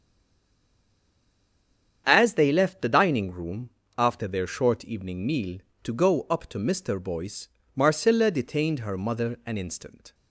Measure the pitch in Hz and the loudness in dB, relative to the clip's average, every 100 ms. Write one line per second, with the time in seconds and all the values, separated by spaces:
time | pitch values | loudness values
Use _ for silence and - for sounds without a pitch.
0 | _ _ _ _ _ _ _ _ _ _ | _ _ _ _ _ _ _ _ _ _
1 | _ _ _ _ _ _ _ _ _ _ | _ _ _ _ _ _ _ _ _ _
2 | - 165 233 - 143 156 185 - 120 139 | 4 6 6 4 4 4 0 -2 2 4
3 | 190 131 95 90 85 101 123 _ _ - | 4 2 -2 -6 -8 -8 -10 _ _ 0
4 | 120 - 107 92 92 - 123 113 - 110 | 0 0 -4 -4 -4 0 0 0 -6 -8
5 | 92 90 107 156 92 92 _ _ - 117 | -6 -4 -2 -2 -4 -8 _ _ -8 0
6 | 185 151 - 165 - 107 113 185 - 95 | 2 2 -2 -6 -4 -4 -2 -2 -4 -4
7 | 90 85 95 - - _ _ - 147 156 | -4 -6 -6 -10 -16 _ _ 2 2 4
8 | 226 226 220 156 120 147 156 151 104 95 | 2 4 2 0 -4 -2 -2 -2 -4 -4
9 | 104 113 117 120 - 107 90 - - - | -4 -2 -4 -6 -6 -6 -6 -10 -14 -20
10 | - _ _ | -20 _ _